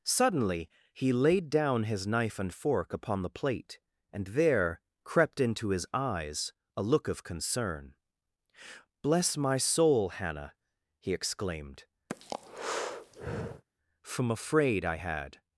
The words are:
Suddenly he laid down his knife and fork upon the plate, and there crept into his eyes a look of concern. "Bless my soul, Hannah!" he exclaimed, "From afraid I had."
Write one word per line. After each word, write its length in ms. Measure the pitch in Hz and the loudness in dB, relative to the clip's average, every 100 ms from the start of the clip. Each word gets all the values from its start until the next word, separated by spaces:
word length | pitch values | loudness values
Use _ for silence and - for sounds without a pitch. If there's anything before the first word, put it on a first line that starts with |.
Suddenly 640 | - - 254 170 104 85 80 _ _ | 0 2 2 4 0 -2 -6 _ _
he 200 | - 131 | -2 0
laid 360 | 123 143 190 156 | 4 4 4 2
down 340 | 151 147 120 | 2 4 2
his 240 | 107 104 98 | 0 -2 0
knife 320 | 117 113 - | 0 0 -2
and 140 | 92 | -6
fork 400 | - 151 113 82 | -4 0 0 0
upon 280 | - - 98 | -6 -2 -2
the 80 | 90 | -2
plate, 500 | - 143 101 - - _ _ _ | -2 -2 -2 -8 -20 _ _ _
and 160 | 107 95 | -10 -4
there 540 | 120 165 120 85 82 _ _ | 2 4 4 2 -2 _ _
crept 360 | - 175 156 - | 0 2 2 2
into 300 | 120 110 107 | 0 0 0
his 180 | 95 82 | -2 -2
eyes 600 | 127 135 90 76 76 - _ _ | -4 -4 -4 -6 -6 -8 _ _
a 80 | - | -6
look 240 | 101 151 - | 2 2 2
of 160 | 85 | -6
concern. 720 | - 82 - 127 107 78 67 _ _ _ _ _ _ _ - - _ _ | -6 -6 -4 -2 -2 -6 -10 _ _ _ _ _ _ _ -20 -20 _ _
"Bless 360 | 143 170 175 147 | 2 2 2 0
my 200 | 139 135 | 0 2
soul, 520 | - - 160 131 92 | 2 4 6 6 2
Hannah!" 440 | - 87 73 71 _ _ _ _ _ | -2 -4 -4 -10 _ _ _ _ _
he 140 | - | -4
exclaimed, 720 | 87 - - 98 80 71 67 - _ _ - - - - - - - - - - - - - - - _ _ _ _ | -2 -2 -4 -4 -4 -10 -16 -20 _ _ -12 -8 -12 -10 -10 -6 -4 -6 -10 -16 -12 -8 -6 -8 -12 _ _ _ _
"From 280 | - - 123 | -10 -4 -2
afraid 540 | 110 - 156 143 98 | -2 2 2 4 2
I 120 | 85 | 0
had." 460 | 82 87 78 69 - _ | -4 -4 -6 -6 -16 _